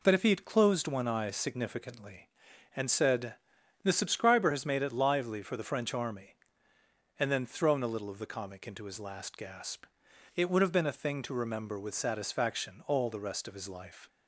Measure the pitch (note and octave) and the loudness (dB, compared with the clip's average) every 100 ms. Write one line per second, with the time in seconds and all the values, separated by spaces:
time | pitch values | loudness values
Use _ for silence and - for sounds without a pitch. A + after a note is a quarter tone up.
0 | - F#3 A3+ F#3+ - A3+ G#3 F#3 - C3+ | 6 6 4 2 2 6 6 4 0 0
1 | B2 A2+ G#2 - - A#2+ A#2 - - A2+ | 0 0 -2 -2 -4 -2 -4 -4 -8 -14
2 | G#2 F2+ - _ - - _ - C3 - | -16 -18 -20 _ -20 -20 _ -4 -2 4
3 | C#3+ B2 A#2+ - _ _ _ _ F#3+ F3+ | 4 4 0 -10 _ _ _ _ 0 0
4 | F#3 - A#3 A#3+ F#3 C#3 D3 C#3 C3+ A#2+ | 0 4 6 6 4 0 -2 0 0 2
5 | C3+ C#3+ A#2+ G#2+ G2 A2+ A2 C3+ A#2 B2+ | 2 2 -2 -6 -2 -2 0 -4 -2 -4
6 | A#2+ G2+ F#2+ _ _ _ _ _ _ _ | -4 -8 -16 _ _ _ _ _ _ _
7 | _ - C#3 C3+ B2 - D#3 C#3+ A#2+ A2+ | _ -2 2 2 -2 0 2 4 0 -2
8 | G2+ G2 G#2+ A#2+ G2 G2 A#2 G2+ G2+ G2+ | -6 -8 -8 -6 -8 -10 -12 -10 -10 -10
9 | G2+ G2 - - F#2+ F#2+ - - - _ | -10 -10 -12 -12 -14 -12 -12 -12 -16 _
10 | _ - - - F3+ F#3 F#3+ F3 D#3 - | _ -20 -8 -4 2 4 4 4 0 -2
11 | D3 C#3+ - B2 A#2 A2 G#2+ G2+ G#2 - | -4 -4 -4 -4 -2 -4 -4 -6 -6 -4
12 | B2+ A2 G2+ - A#2+ - - F2+ - C#3+ | -4 -2 -4 -2 -2 -2 -10 -12 -2 0
13 | A#2+ G#2+ G2+ - - G2 F#2+ F#2 F#2 - | 0 -4 -6 -6 -8 -10 -12 -12 -14 -18
14 | - _ | -20 _